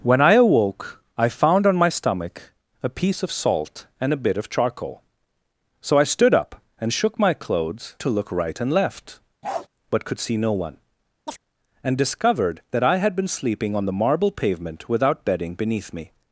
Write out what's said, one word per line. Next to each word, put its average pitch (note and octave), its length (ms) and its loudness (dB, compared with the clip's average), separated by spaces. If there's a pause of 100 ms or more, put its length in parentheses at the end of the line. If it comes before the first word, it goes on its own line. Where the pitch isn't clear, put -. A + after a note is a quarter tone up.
When B2+ 160 4
I D#3 140 8
awoke D#3 680 2 (120)
I A#2+ 140 2
found F#3 380 2
on F#3+ 80 4
my E3+ 140 2
stomach F#2 680 -4 (320)
a B2+ 40 0
piece - 360 -2
of - 80 -8
salt - 540 -2 (120)
and C3+ 140 -2
a C#3 100 -4
bit G2 140 0
of G#2+ 120 -6
charcoal; A#2+ 540 -4 (800)
so C#3+ 180 2
I D3 160 2
stood A#3+ 180 4
up - 300 -2 (180)
and A2+ 120 -2
shook - 260 -2
my G3+ 160 2
clothes F2 640 -4
to C#3 100 -2
look G#2 200 -4
right E2+ 300 -4
and B2 100 -4
left, - 500 -4 (680)
but - 160 0
could - 140 -6
see A#2 180 -4
no A2 140 0
one; E2+ 280 -6 (1040)
and C3 140 -2
discovered B2+ 640 0 (120)
that A#2+ 100 0
I D#3 140 2
had F#3 180 -2
been F#3+ 120 -4
sleeping G#2+ 480 -4
on G2 120 -2
the F#2+ 120 -2
marble D#3+ 320 0
pavement E2+ 560 -6
without C3 380 0
bedding F2 300 -2
beneath A2 400 -6
me. D#2+ 180 -12 (200)